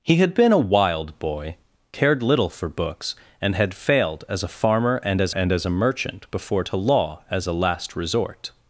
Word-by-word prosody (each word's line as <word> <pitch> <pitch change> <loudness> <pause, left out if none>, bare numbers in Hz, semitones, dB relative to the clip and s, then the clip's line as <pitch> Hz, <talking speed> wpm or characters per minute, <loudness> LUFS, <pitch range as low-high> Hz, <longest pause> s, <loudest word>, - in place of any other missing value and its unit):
He 165 - +4
had 185 -1 +4
been 235 +2 +6
a 210 - +7
wild 85 - +2
boy, 75 +2 -6 0.3
cared 140 -3 +2
little 140 +6 +3
for - - -7
books, - - -5 0.2
and 100 -1 0
had 100 -3 +1
failed 100 - +1
as - - -4
a - - -3
farmer 115 +3 +1
and 100 -1 0
as 95 -2 0
and 95 -1 0
as 90 -3 0
a 90 - -2
merchant 125 +9 -2
before - - -3
to - - -4
law 95 - +1
as 95 -1 -2
a 85 - -2
last 90 0 -2
resort. 85 -1 -3
95 Hz, 200 wpm, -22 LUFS, 85-130 Hz, 0.3 s, a